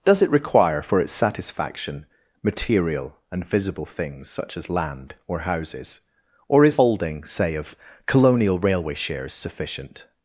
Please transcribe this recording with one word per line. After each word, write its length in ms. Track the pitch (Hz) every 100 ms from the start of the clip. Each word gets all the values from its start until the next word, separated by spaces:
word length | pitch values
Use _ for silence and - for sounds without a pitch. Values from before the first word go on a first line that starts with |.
Does 200 | - 196
it 80 | 196
require 500 | 143 - 117 87 76
for 220 | - 95
its 100 | -
satisfaction 920 | - 104 - - - 76 - - 71 - _ _ _
material 760 | 107 - - 104 85 73 64 _ _
and 140 | 90
visible 400 | 87 104 98 92
things 440 | 92 - 76 69 67
such 280 | - - 87
as 120 | 78
land 460 | 87 80 67 65 - -
or 120 | 87
houses, 640 | 80 85 80 64 - - _ _ _ _ _
or 160 | 143
is 140 | 151 147
holding, 440 | 123 107 82 78
say, 320 | 78 - 90
of 200 | 78 76 - - -
colonial 540 | - 135 131 123 104 92
railway 360 | 98 92 78
shares 380 | 73 - 71 67
sufficient? 720 | - - - 78 - 69 - - _